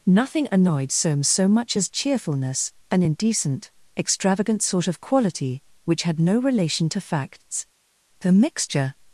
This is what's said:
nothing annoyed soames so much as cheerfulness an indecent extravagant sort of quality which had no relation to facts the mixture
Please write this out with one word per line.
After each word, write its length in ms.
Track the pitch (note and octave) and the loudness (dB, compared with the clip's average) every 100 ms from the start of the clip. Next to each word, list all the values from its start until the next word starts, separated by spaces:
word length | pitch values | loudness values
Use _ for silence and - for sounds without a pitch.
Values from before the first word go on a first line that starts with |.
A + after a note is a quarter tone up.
nothing 420 | - F#3 C4 D#4+ C#4 | 4 4 2 -2 0
annoyed 400 | F#3+ F3+ D3 C3+ | 2 2 0 -2
soames 380 | - E3+ C#3+ C#3+ | -2 0 0 0
so 180 | - F#3+ | 2 2
much 300 | A3 A#3+ G#3+ | 2 0 -4
as 100 | F3+ | -4
cheerfulness 840 | - C#4 C4+ - C#3 C3 C3 - - _ | -4 -2 -2 -2 -4 -4 -4 -6 -10 _
an 140 | F#3 | 2
indecent 680 | E3+ D3+ A3 A3 D3+ C3 - _ - - | 2 2 0 0 -2 -4 -8 _ -12 -6
extravagant 640 | - - F#3+ F#3+ G#3+ G#3+ | -4 -2 0 0 0 -2
sort 260 | - F#3 F3+ | 0 -2 -2
of 140 | E3 | -6
quality 600 | - C4+ G#3 - C3+ B2+ _ - | 0 0 0 -2 -6 -6 _ -10
which 200 | - E3 | -4 -2
had 140 | E3+ D#3 | 0 0
no 220 | E3+ A3 | 2 2
relation 480 | C4+ B3 D#3+ - D#3+ | 2 0 -2 0 -2
to 120 | G3+ | -2
facts 640 | - D#3 - - _ - - _ _ _ _ _ | -4 -6 -6 -12 _ -12 -12 _ _ _ _ _
the 100 | F3+ | 4
mixture 600 | F#3+ D4 - - D3 C3+ - - | 4 4 0 -4 -2 -2 -6 -20